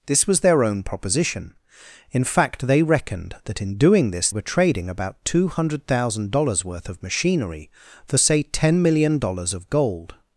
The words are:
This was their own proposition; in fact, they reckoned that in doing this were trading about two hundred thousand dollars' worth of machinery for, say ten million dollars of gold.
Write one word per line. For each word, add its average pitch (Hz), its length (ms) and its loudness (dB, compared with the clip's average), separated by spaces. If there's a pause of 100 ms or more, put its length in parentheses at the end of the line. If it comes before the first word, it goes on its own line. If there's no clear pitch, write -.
This 143 180 2
was 190 140 2
their 165 240 4
own 101 200 0
proposition; 98 720 -4 (560)
in 127 120 2
fact, 139 440 0
they 143 160 4
reckoned 104 520 0 (100)
that - 160 -8
in 98 160 -6
doing 147 340 6
this 87 200 -2
were 104 120 -4
trading 107 480 0
about 95 340 -8
two 180 240 2
hundred 156 380 -4
thousand 110 440 -2
dollars' 110 340 0
worth 87 240 -10
of 90 140 -12
machinery 95 680 -4 (360)
for, - 120 -2
say 151 240 2
ten 165 400 2
million 156 360 2
dollars 92 360 -4
of 90 160 -12
gold. 101 440 -2 (240)